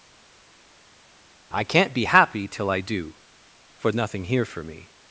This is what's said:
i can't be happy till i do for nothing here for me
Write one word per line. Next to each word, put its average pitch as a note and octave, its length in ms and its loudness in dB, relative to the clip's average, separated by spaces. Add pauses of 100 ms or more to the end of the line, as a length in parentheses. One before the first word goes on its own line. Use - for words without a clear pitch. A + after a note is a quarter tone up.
(1500)
i G#2 100 -2
can't E3+ 280 2
be A#2+ 140 -2
happy A2+ 420 4
till G2+ 240 -4
i F#2+ 100 0
do F#2+ 360 -8 (600)
for - 180 0
nothing G#2 320 -4
here A#2+ 180 0
for - 180 -10
me D#2+ 300 -16 (180)